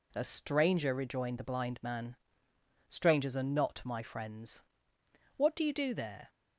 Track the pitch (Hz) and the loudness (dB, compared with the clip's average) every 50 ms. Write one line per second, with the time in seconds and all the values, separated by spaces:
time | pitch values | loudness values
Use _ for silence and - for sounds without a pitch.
0 | _ _ - - 123 - - - - - 143 147 156 180 185 170 147 139 127 131 | _ _ -6 -4 0 6 4 4 4 6 4 4 6 6 4 2 2 0 0 -2
1 | 135 123 - 131 127 123 123 120 120 - 127 127 123 123 123 - - 120 120 117 | -4 -2 -2 -2 -2 -2 -4 -6 -4 -4 -2 -2 -2 -2 -4 -6 -6 -6 -6 -4
2 | 117 120 120 _ _ _ _ _ _ _ _ _ _ _ _ _ _ _ - - | -6 -8 -10 _ _ _ _ _ _ _ _ _ _ _ _ _ _ _ -4 4
3 | - 170 156 147 135 135 123 135 131 135 143 147 143 - - - - 127 120 113 | 4 4 4 4 2 -2 -2 -2 -2 0 0 0 0 0 -2 -6 -6 -4 -6 -6
4 | 113 - - 120 110 110 107 110 113 117 - - _ _ _ _ _ _ _ _ | -6 -8 -8 -8 -8 -8 -10 -8 -6 -6 -6 -6 _ _ _ _ _ _ _ _
5 | _ _ _ _ _ _ _ - 277 320 - - 311 302 285 - 285 262 233 147 | _ _ _ _ _ _ _ 2 2 2 2 2 -2 -2 0 -2 -2 -2 -2 -4
6 | 117 107 101 - - - _ _ _ _ _ | -6 -8 -10 -12 -16 -20 _ _ _ _ _